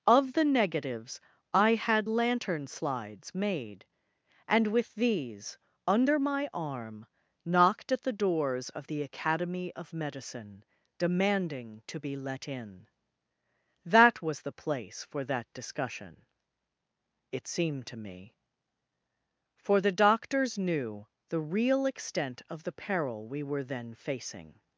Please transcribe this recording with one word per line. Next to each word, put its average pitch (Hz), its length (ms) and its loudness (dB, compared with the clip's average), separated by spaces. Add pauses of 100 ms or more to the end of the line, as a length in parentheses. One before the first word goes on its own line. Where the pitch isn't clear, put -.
Of 262 260 6
the 320 120 4
negatives 151 760 0 (320)
I 214 220 6
had 214 340 0
lantern 226 600 0
slides 117 680 -6
made, 151 500 -4 (640)
and 220 220 4
with 226 260 0
these 151 640 -2 (300)
under 262 320 6
my 277 320 0
arm 117 540 -6 (380)
knocked 180 460 4
at 262 120 0
the 254 100 -2
doors 156 560 0
of - 180 -10
the 147 160 -4
Academy 175 720 -2
of - 180 -10
Medicine, 127 680 -8 (360)
demanding 175 880 0
to 160 120 -8
be 139 160 -4
let 135 320 -6
in. 107 400 -8 (1000)
That 226 380 6
was 156 200 -4
the 139 100 -6
place 127 500 -6
for 139 220 -6
that 123 280 -4
discussion, 120 680 -10 (1120)
it 127 120 -6
seemed 147 420 -2
to 120 100 -12
me, 95 380 -12 (1200)
for 202 240 2
the 196 100 2
doctors 226 680 2
knew 135 500 -2 (200)
the 165 140 -2
real 240 440 2
extent 147 640 -4
of 156 140 -10
the 170 100 -6
peril 127 540 -4
we 143 160 -6
were 143 220 -2
then 120 300 -6
facing. 101 680 -8 (160)